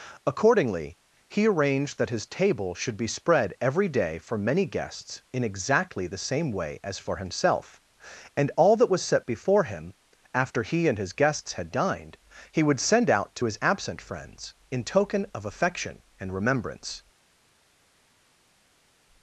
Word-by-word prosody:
Accordingly 225 +3 +3 0.3
he 210 +1 +2
arranged 140 -8 +2
that - - +1
his 115 -4 -4
table 170 - 0
should 90 +3 -5
be 115 - -3
spread 170 +9 +2
every 200 +3 +2
day 80 - -1
for 115 - -7
many 120 - +1
guests - - -8
in 130 -1 -2
exactly 100 - 0
the - - -10
same - - -2
way - - -6
as - - -6
for - - -6
himself; - - -1 0.5
and 145 -1 +1
all 215 - +8
that 250 - +5
was 180 -2 +2
set - - +1
before 190 - +3
him, 85 - -11 0.4
after 130 -1 0
he 165 +6 0
and 115 - +2
his 95 -4 -6
guests 150 +6 +1
had 85 -3 -9
dined, 80 0 -2 0.3
he 160 - +2
would 145 -4 +3
send 225 - +5
out - - +1
to 125 - -2
his 110 -2 -1
absent - - 0
friends, - - -12 0.2
in 125 -2 -4
token 200 +1 +1
of 105 - -9
affection 105 - -3 0.2
and 95 -1 -8
remembrance. 115 +2 -2
130 Hz, 155 wpm, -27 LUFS, -, 0.5 s, all